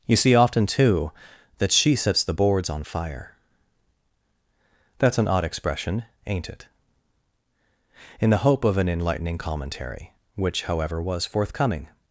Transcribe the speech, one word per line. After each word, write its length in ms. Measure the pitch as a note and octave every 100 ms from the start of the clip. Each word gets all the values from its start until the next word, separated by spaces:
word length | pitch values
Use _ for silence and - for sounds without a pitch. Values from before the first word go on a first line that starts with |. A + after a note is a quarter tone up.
You 100 | -
see, 200 | A2+ C3
often, 300 | A#2+ A#2+ A#2
too, 460 | G#2 - C3+ F2 D2+ - - - _ _
that 120 | G2
she 240 | - D3
'sets 280 | B2+ G#2 -
the 100 | -
boards 380 | E2 G2+ G2 F2
on 140 | D2+
fire.' 560 | D2 E2 E2 C2+ - _ _ _ _ _ _ _ _ _ _ _ _ _ _ _ _ _
That's 200 | C3 -
an 100 | G#2
odd 160 | F#2
expression, 600 | E2 - D#2 D2 - G#2 A2+ _ -
ain't 220 | F#2+ -
it?" 180 | - - _ _ _ _ _ _ _ _ _ _ _ _ _ - -
in 120 | A2
the 80 | G#2
hope 260 | C3 C3+
of 120 | A2+ F#2+
an 120 | F2+
enlightening 480 | E2+ E2+ C#2+ E2+ E2+
commentary, 760 | - D#2 C2+ - B1+ - - _ _
which, 280 | - F#2 -
however, 380 | - E2+ D#2 E2
was 240 | F2 F2+ -
forthcoming. 640 | G#2+ G#2 - C#3 D#2 C2+ _ _